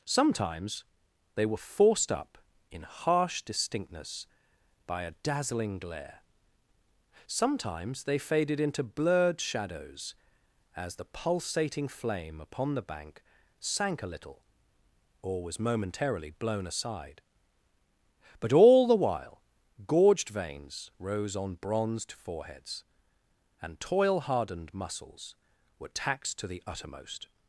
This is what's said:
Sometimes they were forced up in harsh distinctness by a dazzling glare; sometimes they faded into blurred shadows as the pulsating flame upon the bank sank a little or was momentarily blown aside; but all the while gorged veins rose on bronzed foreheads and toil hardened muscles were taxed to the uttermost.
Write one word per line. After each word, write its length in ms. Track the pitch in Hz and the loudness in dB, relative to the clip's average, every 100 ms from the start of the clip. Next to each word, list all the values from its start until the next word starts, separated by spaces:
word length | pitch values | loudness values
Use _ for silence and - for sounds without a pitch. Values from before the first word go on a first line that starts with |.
Sometimes 760 | - - 302 - 95 80 101 - - _ _ _ _ | 2 4 6 4 0 -2 -6 -8 -14 _ _ _ _
they 100 | - | 0
were 240 | 107 107 - | 2 0 -6
forced 420 | - 208 214 - | 6 6 6 0
up 260 | 82 - - _ _ _ | -2 -4 -18 _ _ _
in 120 | 85 | -14
harsh 600 | 80 - - 175 180 - | -12 -4 4 4 4 -2
distinctness 800 | - 107 - 107 90 80 73 - - _ _ _ _ _ - | -6 -4 -2 -4 -6 -10 -10 -12 -14 _ _ _ _ _ -6
by 160 | 87 | -4
a 100 | 87 - | -4 -4
dazzling 540 | 147 143 139 117 107 95 | -2 -2 -2 -2 -2 -4
glare; 440 | 87 80 69 - _ _ _ _ _ _ _ _ _ - - | -6 -10 -10 -16 _ _ _ _ _ _ _ _ _ -20 -8
sometimes 760 | - 247 294 - 82 98 135 | 0 0 0 -2 -4 -6 -6
they 140 | - 143 | -2 -2
faded 420 | - 156 147 147 | 2 0 2 0
into 240 | 147 143 | 0 -2
blurred 560 | 123 - 160 180 180 170 | -6 0 2 4 4 0
shadows 760 | - 120 98 80 73 69 - - _ _ _ _ _ | -4 -4 -4 -8 -12 -12 -14 -16 _ _ _ _ _
as 200 | - 90 | -10 -8
the 100 | - | -8
pulsating 840 | - - 165 175 - 170 156 - 139 | -12 -6 0 0 0 -2 -2 -2 -6
flame 540 | - 117 98 80 78 | -4 -4 -4 -6 -12
upon 340 | 78 - 139 | -12 -4 -2
the 140 | 139 95 | -2 -4
bank 340 | 78 76 - _ _ _ _ | -12 -12 -18 _ _ _ _
sank 420 | - - 202 160 | -6 -2 -2 -2
a 40 | 95 | -6
little 360 | 82 71 67 _ _ _ _ _ _ _ _ | -10 -14 -18 _ _ _ _ _ _ _ _
or 240 | 95 92 | -6 -4
was 160 | 87 82 | -6 -4
momentarily 680 | 113 117 95 - 143 95 78 | 0 0 -2 -2 -2 -2 -6
blown 360 | - 113 107 90 | -6 -4 -2 -4
aside; 540 | - 120 98 71 71 _ _ _ _ _ _ _ _ _ _ - - | -6 -6 -8 -12 -18 _ _ _ _ _ _ _ _ _ _ -20 -6
but 140 | 113 | 4
all 320 | 147 226 262 240 | 10 12 10 8
the 160 | 220 | 4
while 400 | 123 78 64 - _ _ _ - 98 | 4 0 -8 -18 _ _ _ -18 2
gorged 440 | 160 202 202 - | 6 8 6 0
veins 600 | 104 85 71 71 - - _ | -6 -6 -8 -12 -14 -16 _
rose 380 | 95 104 104 95 | -4 -2 -2 -2
on 200 | 98 87 | -4 -6
bronzed 560 | 98 110 110 113 - | -2 0 0 -4 -8
foreheads 720 | - - 82 73 67 - - _ _ _ _ _ _ _ _ | -12 -10 -10 -10 -16 -12 -14 _ _ _ _ _ _ _ _
and 220 | - - | -14 -10
toil 380 | - 190 196 185 | -2 2 4 2
hardened 520 | 143 127 107 87 82 | 2 0 0 -6 -8
muscles 640 | 95 92 - - - - - _ _ _ _ | -8 -6 -8 -12 -16 -18 -20 _ _ _ _
were 120 | - | -10
taxed 480 | - - 139 - - | -4 -2 -2 -4 -8
to 100 | 95 | -8
the 140 | 90 - | -8 -8
uttermost. 640 | 82 76 67 - - - _ | -10 -10 -14 -14 -14 -16 _